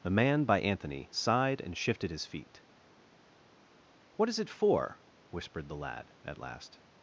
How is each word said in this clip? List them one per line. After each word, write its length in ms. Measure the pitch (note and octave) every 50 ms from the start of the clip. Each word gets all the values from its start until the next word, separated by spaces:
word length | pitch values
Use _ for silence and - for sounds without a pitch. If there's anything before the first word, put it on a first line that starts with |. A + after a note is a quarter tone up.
| -
The 60 | F2
man 360 | F#2+ G#2+ A#2+ C#3 C#3+ D3+ D3
by 140 | G#2 G2+ F#2
Anthony 500 | - G2+ G2 - - D2 C#2+ C#2 B1+ -
sighed 500 | - - - A#2 A2+ B2 C3+ C3+ C3+ -
and 160 | - - F2+
shifted 320 | - - B2+ A2+ - - F2
his 160 | D#2 D#2 -
feet. 380 | - - D#2 - - - - - - - - - - - - - - - - - - - - - - - - - _ - - - - - - - _ -
"What 140 | - A3 A#3+
is 100 | A3 A3
it 100 | G#3 -
for?" 540 | - - G#3+ G#3 C#3+ D#2 B1 - - - - - - - - -
whispered 360 | - E2+ - - - E2 D2+
the 80 | C#2+ D2+
lad 380 | D2 C#2+ C2 A#1+ A#1+ - - - -
at 160 | - D2 C#2+ -
last. 400 | A#2 B1+ - - - - - - - - _ -